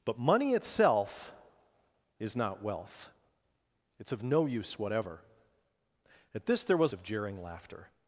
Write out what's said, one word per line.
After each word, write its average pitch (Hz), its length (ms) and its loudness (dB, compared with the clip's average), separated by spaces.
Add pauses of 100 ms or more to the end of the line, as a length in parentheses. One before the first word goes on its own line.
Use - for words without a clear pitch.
But 113 120 -2
money 220 360 4
itself - 800 2 (840)
is 107 160 -6
not 107 260 -2
wealth: 101 480 -8 (920)
it's - 120 -10
of 110 120 -4
no 147 220 4
use 120 320 -4
whatever.' 104 460 -4 (1080)
At - 120 -8
this 233 180 2
there 185 140 4
was 160 160 4
of 90 100 -12
jeering 101 380 -6
laughter. - 480 -14 (180)